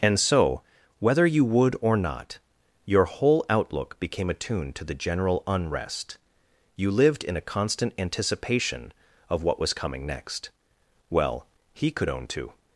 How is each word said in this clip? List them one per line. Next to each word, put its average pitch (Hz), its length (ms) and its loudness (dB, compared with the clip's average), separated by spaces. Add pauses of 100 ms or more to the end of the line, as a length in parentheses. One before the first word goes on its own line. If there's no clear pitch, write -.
And 101 180 4
so, 76 420 4 (380)
whether 139 280 4
you 151 180 4
would 120 360 4
or 110 140 2
not, 73 440 -4 (460)
your 95 200 6
whole 151 440 2
outlook 87 500 -2
became 92 300 -4
attuned 80 460 -4
to - 80 -12
the 80 120 -6
general 90 500 0
unrest; - 720 -4 (580)
you 95 140 -2
lived 127 340 4
in 87 140 -4
a 76 40 -4
constant 110 580 -4
anticipation 95 920 -4 (340)
of 82 160 -2
what - 160 0
was - 140 -2
coming 67 340 -6
next. - 440 -10 (600)
Well, 67 380 0 (260)
he 151 160 -2
could 90 200 -4
own 64 200 -6
to - 280 -10 (180)